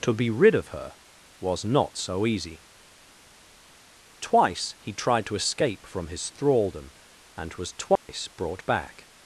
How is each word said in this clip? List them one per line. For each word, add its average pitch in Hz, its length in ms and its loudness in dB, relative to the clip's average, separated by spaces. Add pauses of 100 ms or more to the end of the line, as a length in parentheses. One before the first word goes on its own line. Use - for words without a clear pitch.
To 123 120 2
be 117 180 0
rid 165 240 6
of 98 140 -2
her 67 240 -12 (460)
was 90 240 -2
not 113 320 2
so 95 300 -2
easy. 82 380 -4 (1600)
Twice - 600 2
he 113 140 -8
tried 117 340 0
to 110 80 -4
escape 104 500 -2
from 87 220 -8
his 85 240 -8
thraldom, 98 600 0 (460)
and 82 180 -8
was - 180 -8
twice - 540 -2
brought 90 380 -8
back. - 420 -2 (180)